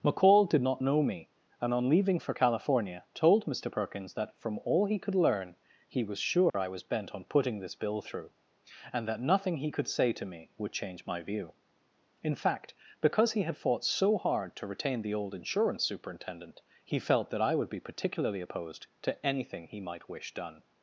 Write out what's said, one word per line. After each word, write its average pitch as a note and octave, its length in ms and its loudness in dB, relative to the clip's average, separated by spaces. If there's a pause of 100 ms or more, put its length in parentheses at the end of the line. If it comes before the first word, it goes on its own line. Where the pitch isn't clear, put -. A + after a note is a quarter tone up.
McCall G3 460 6
did C#3 140 4
not C3 180 0
know C#3+ 240 4
me, F#2+ 260 -2 (300)
and B2 140 0
on B2 160 2
leaving F#3 320 4
for - 120 -4
California A2+ 720 2 (100)
told F#3 360 4
Mister B2 200 -4
Perkins G2+ 460 -4
that A2 240 -4
from G#2+ 220 -4
all D#3+ 260 2
he G3+ 140 0
could F#3+ 160 -4
learn G#2 400 2 (340)
he - 140 -2
was G2+ 160 -4
sure E3+ 400 2
I F#2 100 0
was F#2 140 -6
bent G#2+ 300 -4
on F#2 120 -8
putting B2 360 2
this F#2 140 -8
bill G#2+ 280 -4
through, E2 280 -10 (600)
and A2+ 160 -4
that A2 120 -4
nothing F3 360 0
he D3 140 -4
could C#3+ 180 -4
say B2 240 2
to A2 140 -6
me E2+ 320 -14
would G#2 140 -4
change F#2 340 -8
my F2 160 -4
view; G2 320 -6 (680)
in D3+ 140 -2
fact, - 400 -4 (260)
because A3+ 320 4
he G#3+ 80 0
had D#3 160 -2
fought B2 280 0
so G3+ 340 2
hard A2 380 -2
to G#2 100 -8
retain A#2 340 -2
the G#2 140 -2
old G#2 180 -4
Insurance B2 520 -2
Superintendent, E2+ 760 -10 (240)
he C#3 140 -2
felt A#2 320 2
that G#2+ 100 -2
I B2+ 140 2
would B2+ 160 0
be G2 100 -6
particularly A2+ 600 -4
opposed E2+ 480 -8 (140)
to - 220 -4
anything B2+ 440 -4
he G#2+ 120 -10
might F2 280 -10
wish - 260 -12
done. E2 300 -10 (180)